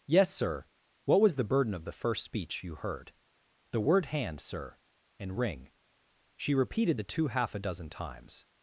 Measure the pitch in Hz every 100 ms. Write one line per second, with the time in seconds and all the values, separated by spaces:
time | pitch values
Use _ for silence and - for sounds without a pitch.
0 | - 165 190 - 101 71 - _ _ _
1 | - 180 214 135 107 139 123 92 82 -
2 | 120 110 - 107 82 - 90 78 104 71
3 | 62 _ _ _ _ _ _ 117 107 190
4 | 156 151 101 76 - 82 69 - _ _
5 | _ _ 98 98 117 71 64 _ _ _
6 | _ _ _ - - 139 127 - 214 127
7 | 101 - 151 120 120 101 98 85 80 -
8 | 80 60 58 - - _